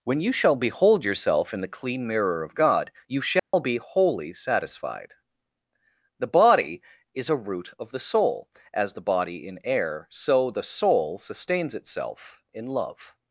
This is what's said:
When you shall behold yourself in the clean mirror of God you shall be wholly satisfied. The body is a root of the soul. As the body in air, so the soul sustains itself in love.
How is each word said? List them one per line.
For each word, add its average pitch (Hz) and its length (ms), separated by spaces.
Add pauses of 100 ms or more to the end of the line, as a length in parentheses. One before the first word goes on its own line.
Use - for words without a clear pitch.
When 135 160
you 196 120
shall 175 240
behold 147 500
yourself 90 480
in 98 80
the 95 60
clean 123 400
mirror 98 360
of 78 120
God 117 360 (180)
you 135 120
shall - 380
be 123 200
wholly 110 540
satisfied. 76 800 (1040)
The 123 60
body 147 560 (320)
is 131 140
a 160 60
root 98 440
of 117 120
the 131 80
soul. 180 480 (280)
As 101 180
the - 80
body 90 460
in 92 160
air, 82 480
so 131 400
the 104 100
soul 95 560
sustains 170 560
itself - 720 (100)
in 113 140
love. - 500 (140)